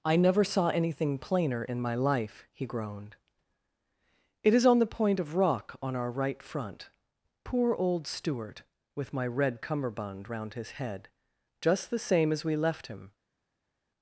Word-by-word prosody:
"I 160 0 +3
never 185 +4 +6
saw 195 -3 +2
anything 160 -4 0
plainer 145 -8 0
in 120 +1 -4
my 120 -1 -1
life," 125 -4 -1
he 135 - -6
groaned. 105 -4 -8 1.3
"It 215 +1 +7
is 245 +1 +6
on 245 -1 +9
the 230 -2 +2
point 205 -4 +2
of 165 -1 -4
rock 170 - +1
on 130 -1 -4
our 120 -1 -2
right 135 +2 -3
front - - -8 0.6
poor 245 -2 +2
old 175 -4 -1
Stuart 120 -10 -5 0.3
with 140 -2 -6
my 130 -3 -2
red 125 -1 0
cummerbund 110 -8 -5
round 110 -2 -7
his 115 -2 -9
head 105 -8 -8 0.5
just 175 +4 +2
the 235 - -1
same 165 -7 +3
as 155 0 -1
we 155 -1 0
left 160 +1 -1
him." 95 -4 -13
140 Hz, 165 wpm, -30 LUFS, 120-175 Hz, 1.3 s, on